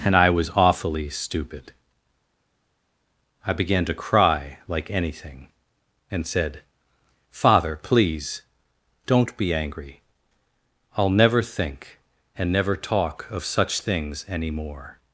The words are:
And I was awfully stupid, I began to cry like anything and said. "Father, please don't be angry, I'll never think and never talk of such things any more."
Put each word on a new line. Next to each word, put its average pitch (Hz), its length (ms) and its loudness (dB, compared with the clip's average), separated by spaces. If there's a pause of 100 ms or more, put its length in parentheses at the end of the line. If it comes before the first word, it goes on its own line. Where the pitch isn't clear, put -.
And 98 120 4
I 90 160 8
was 85 240 0
awfully 87 540 2
stupid, - 640 -8 (1700)
I 95 80 0
began 90 320 2
to 87 80 -4
cry 78 640 2 (100)
like 82 220 -4
anything 76 600 -6 (600)
and 85 160 -4
said. 80 380 -4 (680)
"Father, 82 460 2
please 82 680 0 (640)
don't 123 320 0
be 87 160 -2
angry, 73 480 -6 (960)
I'll 98 180 2
never 113 280 4
think - 560 -8 (340)
and 90 160 -2
never 95 280 0
talk 90 520 -4
of 95 140 -8
such - 360 -2
things 78 460 -4
any 82 240 -4
more." 76 500 -10 (140)